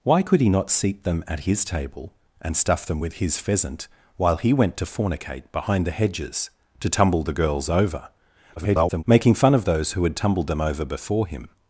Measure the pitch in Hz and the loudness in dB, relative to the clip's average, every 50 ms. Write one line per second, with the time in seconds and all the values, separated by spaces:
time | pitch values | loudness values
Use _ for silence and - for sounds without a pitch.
0 | _ 127 151 180 190 - 196 156 131 104 92 95 90 - - - - 98 98 - | _ 4 4 4 4 4 4 4 6 4 4 2 2 0 -2 0 0 -2 -2 -2
1 | _ 95 85 82 80 - 80 73 - 95 101 104 - - 90 78 69 67 - 71 | _ -2 -2 -2 -2 -4 -6 -4 0 -2 0 0 -2 -4 -4 -6 -6 -6 -10 -14
2 | - - _ _ _ _ _ _ - 80 82 - - - 87 - - - 82 76 | -16 -16 _ _ _ _ _ _ -8 -4 -4 -2 0 0 0 0 0 -6 -4 -4
3 | 82 82 - - 92 82 - - - - 104 95 85 73 - - - - - _ | -4 -6 -4 -4 -4 -4 -4 -4 -2 -2 -2 -2 -2 -6 -8 -12 -14 -18 -20 _
4 | _ _ _ - 90 87 85 82 - 117 139 135 117 90 - - 82 - - - | _ _ _ 0 2 2 2 2 2 2 4 4 2 2 0 -4 -8 -6 -4 -4
5 | 107 95 78 - - - 67 67 65 _ - 78 - - 101 95 85 82 71 - | -2 -2 -2 -6 -8 -10 -12 -12 -12 _ -8 -6 -2 0 0 0 0 -2 0 0
6 | 107 104 90 - 73 - - - - - _ _ _ _ _ _ - - - - | -2 -2 -2 -4 -8 -8 -6 -8 -10 -10 _ _ _ _ _ _ -4 -2 2 2
7 | 98 95 87 82 76 82 73 85 82 76 73 71 69 78 82 90 104 95 76 67 | 4 4 4 0 -2 -2 0 0 0 0 0 -2 -2 0 2 2 2 0 -2 -8
8 | - - _ _ _ _ _ _ _ _ - 82 80 104 101 90 82 80 - 85 | -12 -16 _ _ _ _ _ _ _ _ -14 -6 -2 0 2 2 2 0 0 -2
9 | 82 - 117 117 - 123 110 - - 135 143 127 95 92 82 78 78 - - 92 | 4 6 6 6 6 4 4 6 4 4 4 4 2 0 0 0 -2 -4 -2 0
10 | 87 82 76 - - 104 98 90 80 71 80 76 78 78 73 73 78 65 69 69 | 0 0 0 0 0 0 0 0 -2 -2 -2 -2 -2 -2 -2 -4 -6 -6 -6 -10
11 | - - 104 110 107 87 76 62 58 - _ _ _ | -6 -4 -2 -2 -2 -4 -6 -12 -14 -16 _ _ _